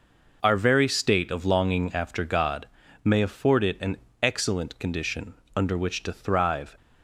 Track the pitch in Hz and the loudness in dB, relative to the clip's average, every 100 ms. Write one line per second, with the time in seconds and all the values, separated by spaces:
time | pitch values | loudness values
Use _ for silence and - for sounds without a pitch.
0 | _ _ _ _ 107 104 117 135 135 - | _ _ _ _ 2 4 4 4 2 0
1 | - 98 87 90 90 92 95 90 90 90 | 2 2 2 -2 2 2 2 0 -2 -4
2 | 85 - 82 87 76 71 - _ - - | -4 -6 -2 0 -2 -4 -12 _ -20 -4
3 | 104 107 101 - 135 135 98 - 95 - | 0 2 0 -2 0 2 0 -2 -6 -8
4 | - _ 123 - - 92 80 - 92 82 | -12 _ -2 -2 -4 -2 -4 -6 -6 -4
5 | 78 82 - - _ - 95 90 90 - | -6 -8 -12 -18 _ -2 -2 -2 -2 -4
6 | - - - 92 87 76 71 - _ _ | -8 -8 -2 0 0 -2 -8 -20 _ _